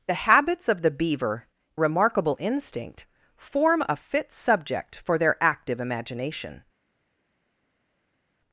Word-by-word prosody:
The - - +1
habits 345 +4 +4
of 215 -7 +1
the 160 -1 +3
beaver 145 -8 -3 0.3
remarkable 160 - +1
instinct, 245 - -4 0.3
form 315 +2 +1
a - - -1
fit 290 +2 -4
subject 210 -11 -1
for 170 -2 -1
their 160 -2 +3
active 150 -6 +1
imagination. 125 +4 -7
165 Hz, 105 wpm, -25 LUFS, 145-235 Hz, 0.3 s, habits